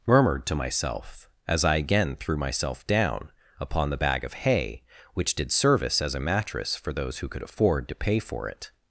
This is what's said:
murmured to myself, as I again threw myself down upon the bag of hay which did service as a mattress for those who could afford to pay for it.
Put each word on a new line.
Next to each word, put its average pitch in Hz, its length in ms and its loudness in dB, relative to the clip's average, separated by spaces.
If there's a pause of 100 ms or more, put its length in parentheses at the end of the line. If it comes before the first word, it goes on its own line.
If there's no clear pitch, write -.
murmured 117 400 6
to 87 80 0
myself, - 720 -4 (180)
as 85 160 2
I 78 140 4
again 78 380 2
threw - 220 -2
myself 67 500 -4
down 95 440 0 (280)
upon 76 300 0
the 71 80 -2
bag 67 260 0
of 65 100 -8
hay 67 500 -2 (300)
which - 220 -2
did 69 160 -4
service 131 500 2
as 69 140 -2
a 67 40 -4
mattress 82 560 -2
for - 180 -8
those 65 260 -4
who 71 80 -6
could - 160 -8
afford 78 440 2
to - 80 -8
pay 107 240 0
for 53 280 -6
it. - 240 -12 (180)